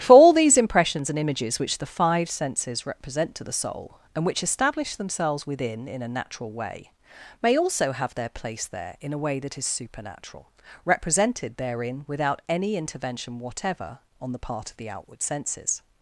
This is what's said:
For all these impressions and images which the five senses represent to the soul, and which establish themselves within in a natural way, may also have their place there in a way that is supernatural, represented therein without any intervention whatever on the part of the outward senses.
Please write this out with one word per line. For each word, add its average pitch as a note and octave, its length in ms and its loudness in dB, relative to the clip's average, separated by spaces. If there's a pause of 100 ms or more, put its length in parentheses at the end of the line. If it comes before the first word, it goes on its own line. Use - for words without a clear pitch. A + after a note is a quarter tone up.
For - 120 10
all D#4+ 200 12
these D#4 240 6
impressions E3+ 540 2
and D3+ 80 -2
images C#3 420 -2
which B2+ 200 -2
the - 140 -8
five E3+ 380 2
senses - 560 -6
represent D3 480 -6
to - 100 -12
the B2+ 80 -8
soul, - 460 -8 (160)
and D#3+ 100 -2
which F#3 200 -2
establish C#4+ 500 -2
themselves D#3+ 500 -4
within C3 440 -6
in B2+ 140 -8
a A#2 60 -6
natural A#2+ 440 -8
way, F#2 400 -10 (500)
may A#3+ 160 4
also E4 320 0
have B2+ 240 -6
their A#2 140 -6
place - 360 -8
there F2+ 360 -10
in C#3+ 120 -8
a D3 60 -6
way C#3+ 220 -2
that C3+ 180 -10
is C3+ 80 -6
supernatural, - 840 -12 (320)
represented F3 720 0
therein B2 500 -6
without C#3+ 420 -2
any F#3+ 280 -2
intervention B2+ 640 -8
whatever B2 580 -8 (240)
on B2+ 80 -8
the B2 80 -6
part A2 320 -8
of - 60 -20
the A2+ 120 -12
outward G2 320 -14
senses. - 640 -6 (200)